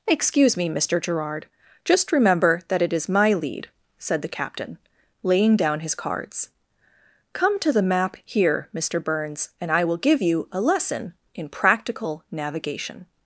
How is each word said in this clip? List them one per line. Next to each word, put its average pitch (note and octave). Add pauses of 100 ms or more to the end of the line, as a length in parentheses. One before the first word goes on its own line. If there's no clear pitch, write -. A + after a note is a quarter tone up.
"Excuse -
me, F3
Mister E3
Gerard. D#3 (400)
Just -
remember F3+
that F3+
it E3+
is E3
my G#3
lead," D#3 (300)
said D#3
the -
captain, - (420)
laying G3
down D#3
his D#3+
cards. - (840)
"Come G4+
to D#4+
the A3
map F#3
here, E3+
Mister D#3+
Burns, D3+ (120)
and E3+
I E3+
will E3+
give C#4
you E3
a F#3
lesson G3+ (220)
in D3
practical G3+
navigation. D3+ (200)